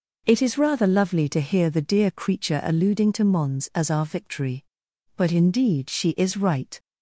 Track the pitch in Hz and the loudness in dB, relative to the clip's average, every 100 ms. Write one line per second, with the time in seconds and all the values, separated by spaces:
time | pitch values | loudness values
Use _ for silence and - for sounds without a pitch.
0 | _ _ - 226 254 277 294 294 190 196 | _ _ 0 2 2 0 0 2 2 2
1 | 202 170 147 160 139 190 165 160 147 202 | 2 0 0 -2 0 0 2 0 0 0
2 | 202 - - 190 - 151 - 160 196 208 | 0 -2 -4 -4 -2 -4 0 0 0 2
3 | 214 208 202 185 139 135 - 180 156 156 | 0 2 2 2 0 -4 -4 -4 0 -2
4 | 156 185 _ - 135 131 _ _ _ _ | -2 -6 _ -6 -6 -6 _ _ _ _
5 | _ - 175 170 175 208 254 147 131 - | _ -2 0 4 2 4 0 0 -4 -4
6 | 170 160 185 196 196 139 - - _ _ | -2 0 -2 0 -2 -2 -6 -16 _ _